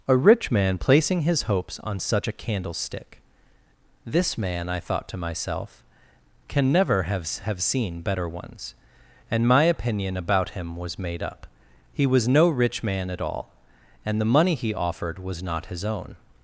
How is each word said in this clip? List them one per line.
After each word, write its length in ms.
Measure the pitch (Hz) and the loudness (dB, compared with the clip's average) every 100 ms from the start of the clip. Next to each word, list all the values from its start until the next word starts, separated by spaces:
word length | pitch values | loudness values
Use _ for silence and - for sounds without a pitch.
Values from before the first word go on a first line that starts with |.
| - | 2
A 100 | 131 | 6
rich 320 | 156 233 - | 6 6 4
man 300 | 107 95 92 | 2 2 2
placing 420 | - 147 - 180 | 4 4 4 0
his 220 | 156 170 | 2 0
hopes 340 | - 95 - - | 0 0 -2 -10
on 160 | 107 98 | -6 -6
such 280 | - 107 107 | 0 0 -2
a 60 | |
candlestick! 880 | - - 101 87 82 - - - - _ _ _ _ _ _ _ _ 120 | -6 -4 -4 -4 -6 -8 -10 -12 -20 _ _ _ _ _ _ _ _ -2
This 320 | 147 185 - | 0 0 -2
man,' 320 | 95 87 87 | -2 -2 -2
I 100 | 90 | -4
thought 300 | - 92 - | -2 -4 -2
to 80 | 92 | -6
myself,' 600 | 85 82 - 85 98 - _ _ _ _ _ _ - | -4 -4 -4 -4 -6 -14 _ _ _ _ _ _ -4
can 240 | 143 131 | 0 4
never 300 | 165 170 101 | 2 4 2
have 260 | 85 98 82 - | 2 -2 -4 -6
have 220 | - 92 | -6 -4
seen 380 | - 131 101 85 | -2 -2 -2 -4
better 260 | 85 95 87 | -4 -2 -4
ones,' 480 | 85 - - - - _ _ - - _ | -6 -12 -14 -16 -18 _ _ -20 -20 _
and 160 | 117 120 | 0 4
my 180 | 127 | 6
opinion 520 | 165 165 123 104 95 92 | 4 2 -2 -2 -2 -4
about 360 | 87 98 90 | 2 2 2
him 260 | 98 85 85 | -4 -8 -6
was 200 | 87 - | -8 -6
made 240 | 90 85 | -6 -4
up:' 240 | 85 - - _ _ - _ | -6 -8 -20 _ _ -20 _
He 140 | - 139 | 0 4
was 240 | 127 113 | 4 4
no 180 | 143 175 | 4 4
rich 340 | 131 120 - | 4 0 0
man 280 | 107 98 92 | -2 -2 -2
at 100 | 90 | -4
all, 340 | 80 82 - _ _ _ _ - 107 | -4 -6 -10 _ _ _ _ -10 -4
and 160 | 107 | 0
the 100 | 110 | 4
money 220 | 135 180 | 4 4
he 200 | 151 113 | 0 -2
offered 440 | 104 87 - 85 85 | -2 -2 -2 -6 -6
was 240 | 92 85 | -6 -6
not 240 | 90 82 - | -4 -4 -4
his 180 | 87 | -6
own.' 320 | 104 104 - 92 _ _ | -4 -4 -8 -16 _ _